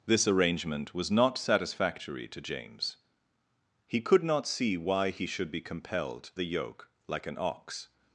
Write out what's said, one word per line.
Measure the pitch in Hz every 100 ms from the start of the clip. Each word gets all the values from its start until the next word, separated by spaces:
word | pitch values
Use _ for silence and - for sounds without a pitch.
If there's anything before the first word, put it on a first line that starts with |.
This | - 110 110
arrangement | 95 87 85 87 73 71
was | 87 85
not | 107 127 127
satisfactory | - 104 87 - 92 - - 67 58
to | -
James. | 73 69 55 57 - - _ _ _ _ _ _ _ _ _
He | 117
could | 113 190
not | 165 151 -
see | - 120 87
why | 87 95 98
he | 95
should | 90 - 85
be | 82
compelled | - 85 - 92 71 62 -
the | 92
yoke | 87 82 58 - - _ -
like | 78 -
an | 71
ox. | 87 - - - - _ _